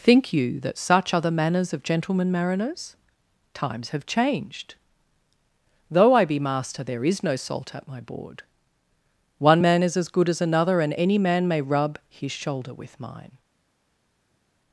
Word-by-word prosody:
Think 245 -1 +6
you 130 -6 -1
that - - -7
such 180 +1 +2
are 175 - +2
the 170 0 -1
manners 165 +2 -1
of 150 - -7
gentlemen 180 +4 -1
mariners? 185 - -4 0.6
Times 115 +1 -7
have 145 0 -7
changed. 245 +5 -3 1.1
Though 205 +10 +7
I 235 -5 +6
be 150 -4 -3
master, 135 0 -5
there 125 -2 -7
is 185 +5 0
no 135 - -1
salt 130 - -9
at - - -13
my 130 -4 -14
board. - - -15 0.9
One 155 +4 +6
man 175 0 +4
is 180 0 0
as 175 -3 -1
good 175 -1 +1
as 170 - -2
another 170 +1 +2
and 150 -2 -1
any 190 +5 +2
man 180 -2 +1
may 160 -3 0
rub 145 +2 -2
his 140 - -10
shoulder 135 -2 -7
with - - -18
mine." - - -16
170 Hz, 165 wpm, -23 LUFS, 145-180 Hz, 1.1 s, Though